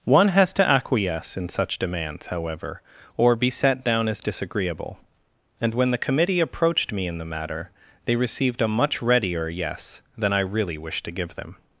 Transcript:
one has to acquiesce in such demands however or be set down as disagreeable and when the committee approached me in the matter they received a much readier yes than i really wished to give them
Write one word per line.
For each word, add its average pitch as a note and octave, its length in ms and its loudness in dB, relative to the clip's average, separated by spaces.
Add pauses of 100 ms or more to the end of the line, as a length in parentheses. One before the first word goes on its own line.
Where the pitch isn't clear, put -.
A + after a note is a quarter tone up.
one E3+ 260 6
has F#3 240 4
to G3 140 2
acquiesce G2+ 680 2
in F2+ 120 -4
such - 280 -2
demands D#2+ 500 -4
however D#2+ 540 -6 (360)
or A#2+ 180 6
be B2 140 0
set B2+ 340 0
down A2+ 240 2
as G#2+ 120 -2
disagreeable F#2 800 -4 (600)
and A2+ 160 0
when B2+ 160 2
the B2 60 0
committee F3 420 0
approached E3 520 0
me F#2+ 160 -2
in E2+ 120 -4
the D#2+ 60 -6
matter D#2+ 460 -6 (340)
they B2 100 2
received B2 460 0
a A2+ 60 4
much A2+ 340 0
readier G#2+ 460 2
yes E2 540 -6 (160)
than G2+ 160 2
i G2 60 2
really F#2+ 380 -2
wished D#2+ 280 -8
to E2+ 60 -6
give E2+ 240 -6
them - 220 -12 (240)